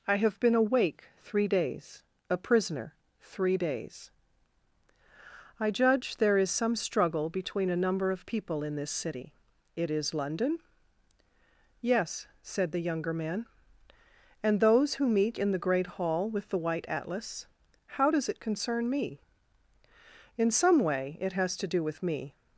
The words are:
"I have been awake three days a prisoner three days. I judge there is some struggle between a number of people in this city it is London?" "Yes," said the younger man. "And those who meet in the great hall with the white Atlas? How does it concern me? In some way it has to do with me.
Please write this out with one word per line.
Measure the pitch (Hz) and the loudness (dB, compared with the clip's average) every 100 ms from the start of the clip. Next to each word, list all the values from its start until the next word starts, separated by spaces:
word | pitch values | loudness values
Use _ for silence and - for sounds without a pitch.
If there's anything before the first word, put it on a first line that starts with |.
| - | 0
"I | |
have | 202 220 - | 2 2 2
been | 240 | 2
awake | 233 214 254 180 - - _ | 4 4 4 2 0 -20 _
three | - 208 208 | -4 0 2
days | 190 143 - - - _ _ _ | 2 0 -4 -14 -20 _ _ _
a | |
prisoner | 180 - 233 - 147 110 _ _ _ | -4 2 2 2 -6 -8 _ _ _
three | - - 185 | -18 -2 0
days. | 185 170 123 - - - _ _ _ _ _ _ _ _ _ _ - - - - _ | 2 0 -4 -8 -16 -20 _ _ _ _ _ _ _ _ _ _ -20 -20 -20 -20 _
I | 220 | -2
judge | 202 254 262 - - | 2 4 2 -2 0
there | 208 196 | 4 4
is | 190 | 2
some | - 233 | 0 -2
struggle | 233 - 226 175 156 160 | -2 -2 2 2 2 -2
between | 190 185 202 185 | -4 -4 -2 0
a | |
number | 175 185 190 190 | 2 0 0 -2
of | 185 | -4
people | - 226 - 151 | -4 -6 -2 -4
in | 151 | -2
this | 147 147 | -4 -4
city | - 165 131 - _ _ _ _ | -4 -6 -8 -12 _ _ _ _
it | - 165 | -6 -2
is | 151 147 | 0 -2
London?" | 156 143 160 262 330 _ _ _ _ _ _ _ _ _ _ _ _ | -4 -4 -2 -2 -2 _ _ _ _ _ _ _ _ _ _ _ _
"Yes," | 233 240 165 - - _ | 0 2 0 -8 -16 _
said | - - 175 | -10 -4 -2
the | 175 | -2
younger | 170 160 160 | -2 -2 -2
man. | 160 160 185 233 _ _ _ - _ _ _ _ _ | -4 -4 -6 -8 _ _ _ -20 _ _ _ _ _
"And | 214 208 | 0 4
those | 220 233 285 | 6 6 4
who | - 269 | 0 2
meet | 208 208 - | 4 2 0
in | 202 | 0
the | 190 | 0
great | 185 185 185 - | 2 0 0 -4
hall | 175 160 214 | -2 0 0
with | 214 - | -4 -4
the | 185 | -2
white | 165 165 - | -2 -4 -4
Atlas? | 151 - 190 - - - _ _ _ | -6 -4 -8 -8 -14 -16 _ _ _
How | _ - 277 | _ 0 2
does | 302 233 | 2 -2
it | - | -6
concern | - 202 - 233 240 | -6 -4 -2 -2 -2
me? | 277 185 143 _ _ _ _ _ _ _ _ - - - - | -2 -4 -8 _ _ _ _ _ _ _ _ -20 -20 -16 -2
In | 226 | 0
some | 214 359 330 | 2 4 4
way | 170 135 135 165 | 4 0 -4 -4
it | 190 | -4
has | 185 185 - | 0 -2 -2
to | 180 | -2
do | 180 | 0
with | 156 - | -2 -4
me. | 180 147 139 _ _ | -4 -4 -6 _ _